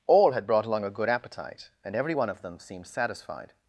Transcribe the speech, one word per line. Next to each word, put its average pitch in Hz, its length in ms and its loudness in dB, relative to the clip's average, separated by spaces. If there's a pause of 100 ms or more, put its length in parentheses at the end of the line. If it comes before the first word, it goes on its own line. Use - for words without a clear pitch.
All 185 240 8
had 110 160 -4
brought 107 180 4
along 107 180 -2
a 101 80 -6
good 107 180 -2
appetite, - 600 -6 (140)
And 98 120 -8
every 151 200 -4
one 123 160 -2
of 92 120 -10
them 87 160 -12
seemed 90 280 -16
satisfied. - 680 -8 (140)